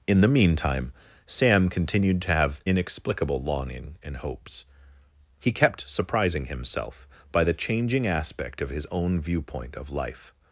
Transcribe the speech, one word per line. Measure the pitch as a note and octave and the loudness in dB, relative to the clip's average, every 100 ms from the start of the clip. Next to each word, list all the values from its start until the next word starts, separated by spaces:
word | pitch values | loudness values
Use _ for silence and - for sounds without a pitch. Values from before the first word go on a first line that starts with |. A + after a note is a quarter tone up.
| - | 4
In | G2 | 6
the | G#2+ | 6
meantime | C#3 F#2 D#2 D2 C2+ B1+ - - - | 6 4 4 0 -2 -4 -10 -20 -20
Sam | - - B2+ G2+ F#2 | -6 2 4 4 4
continued | F2+ E2 G#2 G2 F#2 | 0 0 2 2 0
to | E2+ | 0
have | D#2 D2 C#2 | 2 2 0
inexplicable | - F#2 F2 - - - - C2 | 0 0 0 -6 -4 -2 -2 -2
longing | C#2 C#2+ C2 B1 C2+ D2+ | -2 -4 -4 -8 -12 -12
and | D2 C2 | -12 -8
hopes. | D2 B1 - - - - - - _ _ _ _ | -8 -10 -12 -14 -14 -20 -20 -20 _ _ _ _
He | B2 | -4
kept | - - - - | 4 2 2 -6
surprising | - - A2+ F#2+ E2 C2 | -4 0 2 2 0 -4
himself | C2+ B1 - G#1+ - - - - | -4 -2 -2 -6 -14 -20 -20 -2
by | F2 | 2
the | E2 | 2
changing | D#2+ - A2+ A#2+ C3 A#2 | 0 -2 -2 0 0 0
aspect | D#2+ D2+ - B1 - | -2 -4 -8 -10 -6
of | B1 | -6
his | D2 D2+ | -6 -4
own | F2+ F2 F2 | -2 0 0
viewpoint | D#2 E2+ C#2+ C#2 A#1+ B1 | 0 -2 -4 -10 -10 -12
of | C2+ | -6
life. | C#2+ B1 - - _ _ | -6 -6 -8 -20 _ _